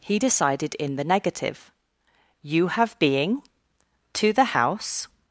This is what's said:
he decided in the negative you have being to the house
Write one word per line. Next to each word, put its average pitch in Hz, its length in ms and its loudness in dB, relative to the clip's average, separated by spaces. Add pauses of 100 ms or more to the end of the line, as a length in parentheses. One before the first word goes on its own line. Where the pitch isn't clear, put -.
he 208 180 -2
decided 151 580 0
in 143 200 -4
the 139 80 -4
negative - 680 -2 (680)
you 160 260 2
have 226 320 -2
being 156 440 2 (720)
to 214 180 2
the 214 240 2
house 139 540 -2 (220)